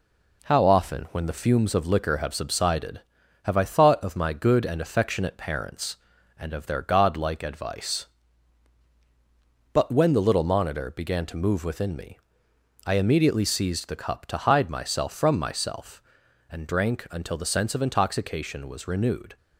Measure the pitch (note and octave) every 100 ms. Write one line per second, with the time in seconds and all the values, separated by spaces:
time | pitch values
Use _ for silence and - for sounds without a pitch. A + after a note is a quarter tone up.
0 | _ _ _ _ - C#3+ F#2 F#2+ - C#2
1 | - F2 E2 - A#2 A#2+ G#2+ F#2 D#2 G2
2 | - D2 C#2+ - D2+ - F2 D#2+ - -
3 | _ _ _ _ - F#2+ F#2+ - D3+ C3+
4 | G2 F2+ D#2+ D2+ A#2 B2 F#2+ E2 D#2 -
5 | - - F#2 - - D2 G1+ - - -
6 | _ _ _ - D#2+ D2+ D2 C#2+ C#2+ F#2
7 | G2 D#2 D#2 D#2+ D2+ C#2+ - - - -
8 | - _ _ _ _ _ _ _ _ _
9 | _ _ _ _ _ _ _ D3 - B2
10 | E3+ B2+ G2 G2 E2 G2 E2+ D2 C2 -
11 | E2+ F2+ D#2+ E2 G2 G2 E2 D#2 G2+ C#2+
12 | - - _ _ _ _ _ _ - G2
13 | G2 D#3+ D#3 A2 G2+ - F#2+ E2+ - -
14 | - - - E2+ - C#3+ F#2 C2 - -
15 | C#2 - D3+ B2 B1 - - - - -
16 | _ _ _ _ _ E2 D#2+ F2 G#2+ A#2+
17 | - E2 F2 E2 E2+ - A2 B2+ C3 -
18 | F#2+ - - E2 - D2 C#2 C2+ - F#2
19 | A#2 D#2 - - _